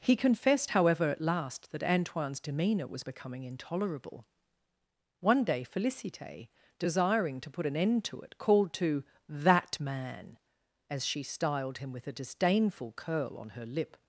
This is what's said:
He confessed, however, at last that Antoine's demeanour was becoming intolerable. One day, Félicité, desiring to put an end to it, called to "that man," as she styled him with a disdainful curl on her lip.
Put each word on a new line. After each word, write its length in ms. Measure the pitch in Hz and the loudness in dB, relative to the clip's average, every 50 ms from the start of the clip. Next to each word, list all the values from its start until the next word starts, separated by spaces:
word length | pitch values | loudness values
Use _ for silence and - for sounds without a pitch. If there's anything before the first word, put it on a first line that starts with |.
| - | 4
He 120 | - 254 | 4 4
confessed, 560 | 226 - 262 233 - - 262 285 277 - - | 4 6 4 4 4 4 4 4 4 0 2
however, 400 | - 202 175 165 165 151 170 147 | 4 6 6 6 6 4 2 0
at 120 | 139 - | 0 0
last 500 | 160 165 170 175 143 127 - - - _ | 0 0 0 0 -2 -6 -10 -12 -14 _
that 120 | - 143 147 | -8 -4 0
Antoine's 560 | 151 180 185 175 - - 165 151 135 139 - | 2 2 2 0 -2 -4 -4 -4 -4 -6 -8
demeanour 480 | - 151 139 147 170 208 226 190 139 | -6 -4 -2 0 0 0 0 0 -2
was 160 | - - 127 | -6 -8 -10
becoming 440 | - 135 131 - - 131 123 131 131 | -10 -10 -12 -10 -12 -10 -10 -10 -10
intolerable. 800 | 127 131 127 - - 165 185 208 196 160 131 - - - - 110 _ _ _ _ _ _ _ _ _ _ _ _ _ _ _ _ _ _ _ | -10 -12 -12 -8 -6 -4 -4 -2 -4 -4 -8 -10 -12 -14 -14 -18 _ _ _ _ _ _ _ _ _ _ _ _ _ _ _ _ _ _ _
One 220 | - 196 240 277 | 2 4 4 4
day, 220 | 240 170 143 123 131 | 4 0 -2 -2 -4
Félicité, 840 | - - 185 208 262 - - - 190 - - - - 73 80 120 _ _ _ _ _ _ | -6 -4 -2 -2 -2 -4 -4 -10 -10 -10 -10 -14 -14 -14 -14 -16 _ _ _ _ _ _
desiring 640 | _ - 180 156 185 175 185 214 226 190 151 131 131 | _ -2 0 2 2 2 2 2 2 0 -2 -4 -6
to 80 | - 147 | -10 -10
put 160 | - - 165 | -8 -4 -4
an 100 | 147 139 | -2 0
end 300 | 156 180 214 240 233 - | 2 2 2 2 2 0
to 160 | - - - | -4 -10 -10
it, 160 | - - - | -12 -16 -16
called 380 | _ - - 208 208 202 175 - | _ 4 6 6 6 6 2 0
to 300 | - 185 160 147 143 135 _ _ _ _ | 0 0 2 2 0 -2 _ _ _ _
"that 540 | - 151 143 147 185 180 175 - - - - | -12 -10 2 6 6 6 6 4 -2 -8 -6
man," 600 | 151 139 135 135 131 127 120 104 90 - 120 _ _ _ _ _ _ _ _ _ _ _ | -6 -6 -4 -6 -6 -8 -10 -12 -14 -18 -20 _ _ _ _ _ _ _ _ _ _ _
as 160 | 147 139 - | -6 -4 -4
she 160 | - - 151 | -4 -4 -6
styled 560 | 135 - - - 170 151 147 139 135 135 131 - | -6 -8 -4 -2 0 0 0 0 -4 -4 -6 -8
him 140 | 139 135 | -10 -8
with 160 | 127 123 - 147 | -8 -8 -10 -10
a 40 | |
disdainful 800 | 123 - 131 - - _ 185 180 190 220 220 208 - - 131 113 - | -10 -10 -10 -12 -2 _ 2 4 4 4 4 2 0 -4 -10 -10 -10
curl 400 | - - - 160 156 135 - - | -10 -6 -2 -2 -2 -2 -2 -6
on 140 | - 107 107 | -10 -12 -12
her 140 | 104 120 117 | -12 -10 -10
lip. 320 | 113 131 160 - - - _ _ | -6 -4 -4 -4 -4 -8 _ _